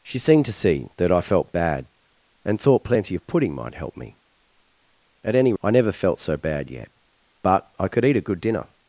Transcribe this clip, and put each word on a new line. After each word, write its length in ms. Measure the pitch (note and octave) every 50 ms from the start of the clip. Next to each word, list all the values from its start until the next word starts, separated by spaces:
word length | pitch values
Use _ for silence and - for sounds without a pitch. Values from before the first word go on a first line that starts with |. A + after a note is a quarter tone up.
| _
She 160 | - - B2+
seemed 260 | - - D#3 D3+ C#3
to 80 | - G2+
see 360 | - - G2 D#2+ C#2 A#1 G1+ _
that 140 | - F2 E2+
I 100 | F2+ F2
felt 300 | - - G2+ F2 - -
bad, 360 | - F2 E2+ E2 D2+ C2 B1+ _ _ _ _ _ _ _ _ _ _ _ _
and 160 | G2+ G#2+ G#2
thought 240 | - C#3 C3 - -
plenty 320 | - B2 A2 G2 - F#2+
of 120 | E2+ _
pudding 260 | - - E3+ C#3+ F2+ C#2+
might 220 | C2 A1+ A#1+ -
help 200 | - C#2+ - _
me. 220 | - B1 G#1 - _ _ _ _ _ _ _ _ _ _ _ _ _ _ _ _ _ _ _ _ _ -
At 120 | G#2 A2
any 180 | B2+ C3 B2+ G#2+ -
I 100 | - G2+
never 200 | A2 B2+ A#2 G#2+
felt 280 | F#2 - - F#2 - -
so 180 | - - D#2
bad 340 | C#2+ - D#2+ D2+ D2 C#2 B1+
yet 180 | B1+ A#1+ A1 - _ _ _ _ _ _ _ _ _ _ -
but 260 | F#2+ F#2+ - - _ _ -
I 100 | F#2+ F#2+
could 160 | - A#2 A#2+
eat 120 | C#3 C#3
a 60 | G#2 -
good 180 | - G2 E2
dinner. 280 | G2+ A2 A2+ D#2+ - - _ _ _